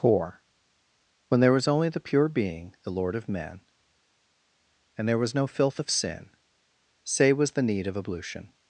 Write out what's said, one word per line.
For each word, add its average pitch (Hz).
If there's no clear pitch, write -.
Four 90
When 123
there 127
was 131
only 156
the 160
pure 143
Being, 95
the -
Lord 92
of 113
men, 87
And 110
there 117
was 117
no 139
filth 139
of 151
sin, 85
say 135
was 143
the 139
need 101
of 98
ablution. 92